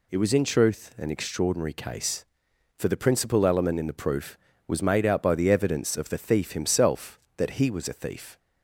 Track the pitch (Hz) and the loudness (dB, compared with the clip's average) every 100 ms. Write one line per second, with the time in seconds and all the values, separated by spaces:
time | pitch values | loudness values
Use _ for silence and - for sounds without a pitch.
0 | _ 92 104 139 139 123 113 104 - - | _ -2 2 2 2 4 4 2 -12 -8
1 | 76 78 - - 90 85 80 - - 57 | -6 -6 -6 -2 0 0 -6 -6 -10 -6
2 | - - _ _ _ _ _ _ 95 - | -6 -8 _ _ _ _ _ _ -2 2
3 | 131 127 113 113 95 90 90 85 78 - | 2 2 2 4 4 4 0 0 -4 -4
4 | 80 69 - - _ _ - 82 92 104 | -4 -4 -6 -20 _ _ -6 -2 2 2
5 | 104 92 92 82 90 101 98 78 - - | 2 2 0 2 4 4 2 -2 -4 -6
6 | 78 85 - 110 90 82 73 - 113 65 | -6 -8 0 0 0 -6 -2 2 2 0
7 | - - _ - 87 - 135 92 73 - | -10 -20 _ -6 -6 0 -2 -2 -8 -8
8 | 65 50 - - _ _ | -10 -10 -18 -20 _ _